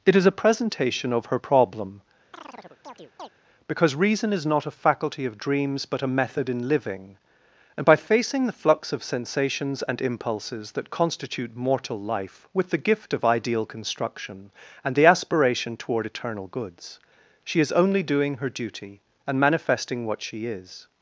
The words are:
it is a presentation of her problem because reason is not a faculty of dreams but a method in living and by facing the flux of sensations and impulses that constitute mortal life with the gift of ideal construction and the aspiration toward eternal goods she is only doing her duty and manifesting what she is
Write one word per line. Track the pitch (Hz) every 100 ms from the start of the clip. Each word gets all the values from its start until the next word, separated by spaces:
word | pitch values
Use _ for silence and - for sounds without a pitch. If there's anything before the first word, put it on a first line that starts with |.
it | -
is | 190
a | 185
presentation | - 214 226 226 - 131 - 127
of | 120 -
her |
problem | 123 - 135 110 107 98 98 _ _ _ - 294 240 180 - 294 240 147 - 320 _ _ _ -
because | 151 165
reason | 135 202 214 220
is | 202
not | 147 151
a | 151
faculty | - 165 143 151 -
of | 131 104
dreams | 139 143 139 139
but | - 139
a | 135
method | 131 127 - 127
in | 123 123
living | 147 117 95 95 98 _ _ _ _ _
and | -
by | 151 156
facing | - 220 226 277
the | 254
flux | - 160 151 -
of | 139
sensations | - 127 120 - 139 - 139 135 -
and | 123
impulses | 135 120 120 107 - 113 107
that | - -
constitute | - 170 - 135 - 120 117
mortal | 127 131 - 113
life | 101 110 95 - _
with | 190 185
the | 160
gift | 208 214 -
of | 135
ideal | 117 117 120 113 110
construction | 113 107 - 113 - - 98 101 _ - -
and | 139
the | 131 160
aspiration | 180 - 170 131 120 123 113
toward | - 113 107
eternal | - 120 107 95
goods | 127 101 87 - - _ _ _ _
she | - 165
is | 147
only | 165 190 196
doing | 147 143 143 131
her | 131
duty | 110 113 - 101 101 _ _ -
and | 135
manifesting | 143 160 - 123 - 123 113
what | 104
she | - 110 117
is | 98 92 - - _